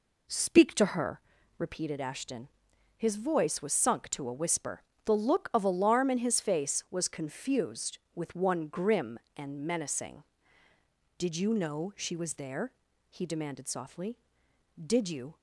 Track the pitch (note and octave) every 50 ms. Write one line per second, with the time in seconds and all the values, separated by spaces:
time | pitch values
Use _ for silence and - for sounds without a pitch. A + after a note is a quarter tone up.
0 | _ _ _ _ _ _ - - - - _ E4+ D#4 - - - G#3 F3+ - F3
1 | C3+ E2+ - - _ _ _ _ _ _ _ _ E3+ D#3+ - - D#3+ D3 D3 C3+
2 | C#3 C3 C3 - - - B2+ A#2 C3+ D3 _ _ _ _ _ _ _ _ _ _
3 | A3 A3+ G3+ G#3 A3 D4+ D#4+ B3+ E3+ - - - - C3+ - - - B3+ A3 C3+
4 | - - - - C#3+ A#2+ B2 C#3 E3 E3 - - - C3 F2+ - _ _ _ _
5 | _ - G#3+ G#3+ G#3 B3 E4 F#4+ - - - A#3 F#3+ G3 F3+ F3+ G3 G#3+ A3+ B3+
6 | C4+ C4+ B3+ B3 A#3 B3 A#3 - - A3 F#3 D#3 C#3 C3+ - - - _ - F3+
7 | E3 - - - D#3+ D3 - - - C4 C#4 B3+ F3 A2 A2+ - - - - -
8 | _ _ _ F3 E3 - - F3 F#3 F#3+ F3+ E3+ D#3 D3+ - F3 F3 G#3 A3 F#3
9 | C3+ A2 A#2 A2+ _ _ _ - C#3+ C#3 C#3+ C#3+ C#3+ E3 F3 E3 D3 C#3 - -
10 | A#2 D2+ B1+ - - _ _ _ _ _ _ _ _ _ _ _ _ _ _ _
11 | _ _ _ _ F3 F3+ D#3 E3 F#3+ G#3+ A3+ G#3+ F3 D3+ D3 D3+ E3 G3+ G3+ -
12 | - - F3+ D#3+ E3+ D#3+ - - C#3+ C3+ C3 D3+ G#3+ C4 _ _ _ _ _ _
13 | _ _ _ - F#3 D#3+ E3 D#3 D#3 D3 C3+ B2+ C3 - - C3 B2 - - -
14 | F3+ G#3+ A#3+ _ _ _ _ _ _ _ _ _ _ _ _ - E3 C#3+ G#3+ B3+
15 | G#3+ F3 E3 C3 A#2+ D3+ - _